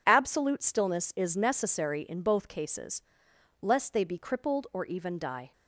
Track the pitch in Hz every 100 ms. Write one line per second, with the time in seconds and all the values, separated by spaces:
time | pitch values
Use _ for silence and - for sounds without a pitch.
0 | - 240 262 311 277 285 - - 196 175
1 | - - 180 175 226 269 - - 151 147
2 | - 175 180 208 - - 151 - - -
3 | _ _ _ _ _ _ 190 262 - 226
4 | 175 175 - 247 302 277 - 185 - 180
5 | 175 175 151 127 127 _